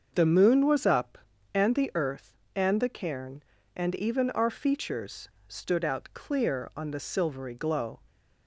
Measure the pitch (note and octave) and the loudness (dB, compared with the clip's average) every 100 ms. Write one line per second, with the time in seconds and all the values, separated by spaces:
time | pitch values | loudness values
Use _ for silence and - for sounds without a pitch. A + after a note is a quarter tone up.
0 | _ - D#3+ F3 G3+ C4+ C#4+ D4 G3+ C3+ | _ 2 4 6 6 6 4 2 4 2
1 | - - _ _ _ G3 G#3 B3 C#4 E3+ | 0 -16 _ _ _ 0 2 2 0 -2
2 | C3+ C#3 - _ _ G3 F#3+ G#3 B3 - | -4 -6 -16 _ _ -2 0 2 -2 -4
3 | F3+ C3 C3 C#3 _ _ _ - F3 F3+ | -6 -6 -8 -14 _ _ _ -4 -4 -2
4 | G#3+ B3 B3+ - A#3 - C#4 C#4 - B2 | -2 0 -2 0 -2 0 -2 -2 -4 -8
5 | G2+ - - _ - - - F3 D#3+ C3 | -8 -14 -20 _ -18 -16 -2 -2 0 -4
6 | - - - C#4 G#3 C3 - - D#3 C#3+ | -8 -20 -4 -2 0 -2 -6 -8 -6 -6
7 | - - E3 C3+ C3 A#2+ D#3 D#3 A#2 C3+ | -6 -2 -2 -4 -10 -6 -2 -2 -4 -8
8 | _ _ _ _ | _ _ _ _